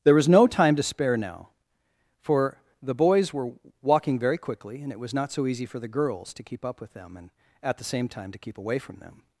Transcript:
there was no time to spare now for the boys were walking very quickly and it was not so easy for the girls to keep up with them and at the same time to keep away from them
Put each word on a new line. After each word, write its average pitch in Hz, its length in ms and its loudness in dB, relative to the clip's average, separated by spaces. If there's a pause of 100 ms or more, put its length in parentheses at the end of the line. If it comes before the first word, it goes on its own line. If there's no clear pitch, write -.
there 147 120 8
was 147 120 4
no 180 200 10
time 156 300 4
to 143 60 -2
spare 127 320 -2
now 90 340 -8 (680)
for 135 380 0 (240)
the 131 140 -6
boys 180 400 2
were 123 160 -4 (320)
walking 143 340 2
very 123 200 0
quickly 120 440 -10
and 143 100 -10
it 107 80 -12
was 117 140 -10
not 139 180 -4
so 143 140 -4
easy 127 220 -4
for - 120 -12
the 117 80 -10
girls 113 460 -6
to - 100 -16
keep - 220 -12
up 123 160 -10
with 107 120 -16
them 90 220 -16
and 87 140 -18 (320)
at 135 160 -4
the - 60 -16
same 123 260 -2
time 98 220 -10
to 95 80 -16
keep - 180 -14
away 110 220 -4
from - 160 -12
them - 260 -20 (180)